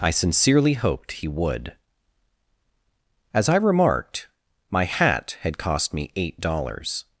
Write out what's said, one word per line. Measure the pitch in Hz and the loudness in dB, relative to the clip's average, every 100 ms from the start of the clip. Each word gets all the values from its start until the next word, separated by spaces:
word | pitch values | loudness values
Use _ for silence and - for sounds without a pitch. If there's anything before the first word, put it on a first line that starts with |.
I | 82 | 0
sincerely | - 90 80 - 143 147 | 0 0 2 4 6 4
hoped | 135 101 67 - | 2 0 -2 -8
he | - 80 | -10 -8
would. | 73 82 60 60 - _ _ _ _ _ _ _ _ _ _ _ _ _ _ _ | -2 -2 -4 -10 -16 _ _ _ _ _ _ _ _ _ _ _ _ _ _ _
As | - 107 | 0 2
I | |
remarked, | 180 214 180 170 65 - - - _ _ _ _ | 4 4 4 4 2 -4 -14 -16 _ _ _ _
my | 92 | -2
hat | 90 - 165 78 - - | 0 0 0 0 -6 -6
had | 82 76 | -6 -4
cost | 92 76 - | -4 -2 -2
me | 76 71 | -4 -6
eight | 98 87 - | -6 -6 -4
dollars. | 82 80 65 52 - - - _ | -4 -2 -4 -8 -10 -10 -12 _